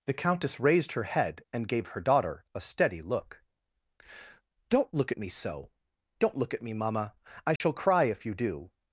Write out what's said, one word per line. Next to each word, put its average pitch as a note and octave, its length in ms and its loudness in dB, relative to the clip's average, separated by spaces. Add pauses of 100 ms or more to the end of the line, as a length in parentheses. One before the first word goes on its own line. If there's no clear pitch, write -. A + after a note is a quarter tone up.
The C#3 100 -2
countess F3 440 -2
raised D3 340 4
her A#2 100 -2
head G2 400 -2 (100)
and A#2 140 -4
gave A#2 220 -2
her - 120 -8
daughter G2 420 2 (120)
a G2 60 -6
steady F#2+ 420 0
look. G#2 400 -6 (1300)
''Don't C4 200 4
look C#3+ 200 0
at - 100 -4
me G2+ 100 -6
so! D2+ 420 -8 (500)
Don't A3 160 2
look C3 180 -2
at - 80 -10
me, A2+ 100 -8
mamma; G#2+ 420 -2 (300)
I D#3+ 80 2
shall D#3+ 200 0
cry F3+ 320 4
if A2 200 -2
you A2 80 -4
do F#2 380 -4 (220)